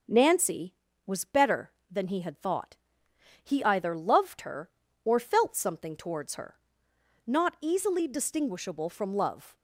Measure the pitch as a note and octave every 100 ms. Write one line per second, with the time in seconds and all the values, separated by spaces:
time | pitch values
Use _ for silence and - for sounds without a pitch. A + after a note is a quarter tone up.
0 | - G#3+ C#4+ F4 - - F3+ _ _ _
1 | - F#3+ - C#4 C#4 D3 - _ _ F#3
2 | F#3+ G3 E3+ D3 G3 D3+ - - _ _
3 | _ _ _ _ - C#4 G#3+ G3 E3+ E3
4 | E3+ D#4+ F#4+ - D3+ C3+ E3+ _ _ _
5 | A3 A#3+ A#3 - - - G3 E3 E3 D#3
6 | F3 D#3+ C#3 - - _ _ _ _ _
7 | _ _ - C#4+ F4 - D#4 F#4 G#4 F4+
8 | E4 C4+ - D#4 C#4+ F3+ - D3+ E3 -
9 | G3+ G3+ D#3+ F#2 - _